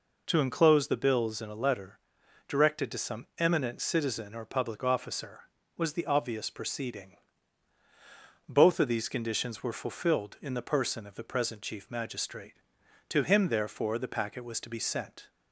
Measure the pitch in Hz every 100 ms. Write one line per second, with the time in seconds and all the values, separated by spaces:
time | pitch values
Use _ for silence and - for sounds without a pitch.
0 | _ _ - 165 135 - 160 151 131 120
1 | 139 131 113 110 107 107 135 113 95 -
2 | _ _ _ _ - 143 151 - 123 120
3 | - 113 - - 170 170 127 - - 165
4 | 147 117 101 113 113 131 120 110 127 127
5 | - - 104 - - _ _ - 165 170
6 | 160 147 127 110 - - 110 - 131 107
7 | 95 - _ _ _ _ _ _ _ _
8 | - - - _ - 127 175 175 135 117
9 | - 127 113 107 123 110 123 - 120 -
10 | 175 143 104 - 147 127 - 143 123 120
11 | 101 - 117 127 117 104 - 104 - 120
12 | 110 - - 113 101 _ _ _ _ _
13 | _ 151 135 208 180 110 107 - 110 113
14 | 127 - 104 123 120 113 117 113 - 135
15 | 101 - - _ _